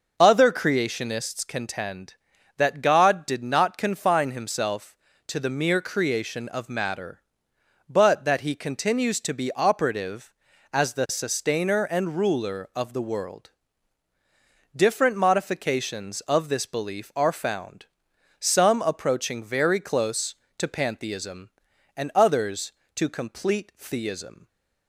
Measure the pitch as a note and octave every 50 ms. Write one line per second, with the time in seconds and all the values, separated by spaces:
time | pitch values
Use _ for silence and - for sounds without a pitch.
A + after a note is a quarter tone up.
0 | _ _ _ _ E3+ G3+ A3 G3+ C4 B3 - - - D#3 C#3 B2+ A#2 A2+ - -
1 | B2+ A#2 A2 A2+ - - - - - - - C3 A#2+ A2+ - - G#2+ G2+ F#2+ F#2
2 | F#2+ - - _ _ _ _ _ _ _ _ - C#3+ C#3 - D3 B2+ C#3+ D3+ E3
3 | F#3+ G3 G3+ F3 D3+ - C3 A#2+ A#2+ A#2+ C3+ D3 F3+ F3+ - - - G3+ G3 -
4 | - F#3+ F3 E3 D3 C3 B2+ B2 A2+ G#2+ - - A2 G#2+ G#2 G#2+ - - _ _
5 | _ _ _ _ _ - - D3+ C3 C3 C3 C#3 D#3 E3+ F3+ F#3 F3 - - G#3
6 | F#3 D3 A#2+ A2+ A2 - - A#2+ A#2 - - B2+ A#2+ - B2 A#2 G#2 G2 F#2+ F#2+
7 | F#2 F2 G2+ _ _ _ _ _ _ _ _ _ _ _ _ _ _ _ C3 F3+
8 | G#3+ G#3 E3+ D3 C3+ D3 C#3+ C3 C3 D3+ C#3 _ - D3+ C3+ - - G#3 A#3 B3+
9 | B3+ A#3 G#3 - - - C#3+ B2 B2+ B2+ - A#2+ D3+ F#3+ G#3 - E3 C3 G#2+ G#2
10 | F#2+ F#2 G2+ A#2 - _ _ _ _ _ _ _ _ _ - C#3 D3 B2+ - C3+
11 | B2+ - - - - A#2 - - _ D3+ D3 D#3+ F3+ F#3+ G3+ G#3+ G#3 - E3+ F3+
12 | F#3+ E3+ D3+ E3+ G#3 G#3 D#3+ B2+ A2 G2+ G2 F#2+ F#2 - _ B2+ B2 A#2+ A#2+ B2+
13 | A#2 A2 A2+ G#2 F#2+ F2+ F#2+ - _ - _ _ _ _ _ _ _ _ _ _
14 | _ _ _ _ _ _ _ _ _ _ _ _ _ _ _ C3 F3+ A3+ A3 -
15 | C4+ B3+ A3 G3 F#3 F#3 F#3 G3 F#3+ - F#3+ - - E3 C3+ C3 - - B2 G#2+
16 | G2 G2 G2 - - - C#3 D#3+ D#3+ D3 C#3+ B2+ - _ - A#2 G#2+ G2+ G2 G2+
17 | G#2 - _ C#3+ C#3+ D#3+ E3 - - B2 G#2+ F#2+ F2+ G2 - - - _ _ _
18 | _ _ _ _ _ _ _ _ - - - F#3 F3+ G3+ A3+ A#3 - D#3+ D3+ -
19 | - D3+ B2+ B2+ - - B2 A#2 A2 G#2+ B2 C3 D3 E3+ F#3 G3+ - - - B2+
20 | A2+ A2 A2+ - - - - _ _ _ _ - - D3 - D#3 C#3+ A#2+ A2 -
21 | - A2 G2+ G2 F#2+ G2 F2+ F#2 F#2+ _ _ _ _ _ _ _ _ _ _ -
22 | C#3+ C#3+ _ F#3 A3 G#3+ D3+ B2 G#2+ G2+ G2 - - - _ _ _ _ _ -
23 | D#3 D3 - - B2 A#2 _ - - G3 G#3 G#3 F#3+ _ _ _ - - C#3 A#2+
24 | A2 G#2+ G2 F2+ F2 B1+ A1+ - - _ _ _ _ _ _ _ _